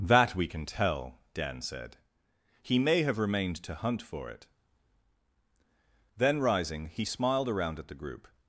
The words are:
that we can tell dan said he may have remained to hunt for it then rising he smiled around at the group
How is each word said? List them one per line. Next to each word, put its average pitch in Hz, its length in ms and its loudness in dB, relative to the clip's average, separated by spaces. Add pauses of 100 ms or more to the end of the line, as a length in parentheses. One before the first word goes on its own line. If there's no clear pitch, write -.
that 120 300 6
we 87 140 0
can 78 180 -8
tell 71 540 -2 (160)
dan 67 260 -4
said 60 360 -10 (640)
he 127 160 2
may 156 240 4
have 135 160 0
remained 101 460 0
to 82 100 -10
hunt 113 280 -4
for 65 280 -10
it - 180 -16 (1700)
then 143 240 2
rising 85 460 0
he 107 180 -6
smiled 131 460 -2
around 85 280 -2
at 76 100 -12
the 73 60 -12
group 69 320 -10 (220)